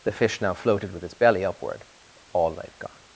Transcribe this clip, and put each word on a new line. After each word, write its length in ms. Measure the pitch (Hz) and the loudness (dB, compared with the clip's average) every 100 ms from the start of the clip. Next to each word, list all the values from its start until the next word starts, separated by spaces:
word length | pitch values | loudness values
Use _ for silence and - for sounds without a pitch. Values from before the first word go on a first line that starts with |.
The 80 | 113 | -4
fish 300 | - 113 - | 2 0 2
now 120 | 101 | -2
floated 380 | 90 117 101 101 | 0 0 0 -2
with 120 | 87 | -10
its 100 | 85 | -12
belly 320 | - 120 101 | 2 4 4
upward, 380 | 92 85 58 - - - - - - | -2 -4 -8 -8 -14 -20 -20 -20 -4
all 200 | 90 82 | 0 0
life 240 | 82 - - | -2 -12 -12
gone. 220 | - - - | -14 -14 -20